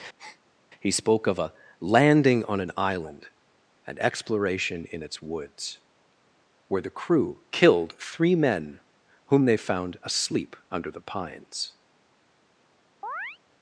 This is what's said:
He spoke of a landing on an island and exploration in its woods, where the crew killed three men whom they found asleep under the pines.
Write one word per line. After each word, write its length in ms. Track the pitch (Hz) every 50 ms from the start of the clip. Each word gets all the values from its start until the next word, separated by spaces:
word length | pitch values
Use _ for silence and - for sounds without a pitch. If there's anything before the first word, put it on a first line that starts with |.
| - - - _ - - - _ _ _ _ _ _ _ - _
He 120 | - 101
spoke 340 | 95 - - 110 110 110 -
of 120 | 107 95
a 160 | 87 82 80 - _ - - _ _
landing 640 | - 90 107 120 143 147 151 151 139 131 123 117 107
on 140 | - 104 98
an 120 | 92 85 -
island 520 | - 98 95 95 90 80 78 73 71 - - _ _ _ _ _ _ _ _ _ _ _
and 140 | - 73 -
exploration 840 | 110 120 - - - - 113 104 101 92 92 95 - - 95 85 82
in 160 | - - 82
its 200 | 78 73 - -
woods, 580 | 78 78 82 80 71 69 _ - - - - - _ _ _ _ _ _ _ _ _ _ _ _ _ _ _ _ _
where 140 | _ 98 95
the 80 | 87 95
crew 540 | _ - - - 175 147 92 - - - _ _
killed 420 | - - 180 170 104 87 82 82 -
three 420 | - - - - - 165 175 185
men 440 | 165 151 131 104 85 76 73 71 - _ _ _ _ _ _ _ _ _
whom 200 | _ 139 139 135
they 100 | 127 113
found 420 | 104 - - 101 92 90 90 90 - -
asleep 520 | - - - - - 165 113 71 - - - _ _
under 200 | - 87 - 78
the 100 | 78 85
pines. 760 | _ - - 101 90 76 - - - _ - - - - - _ _ _ _ _ _ _ _ _ _ _ _ _ _ _ _ _ _ _ _ _ _ _ _ _ 392 453 554 679 - 1077 1077 _ _ _ _ _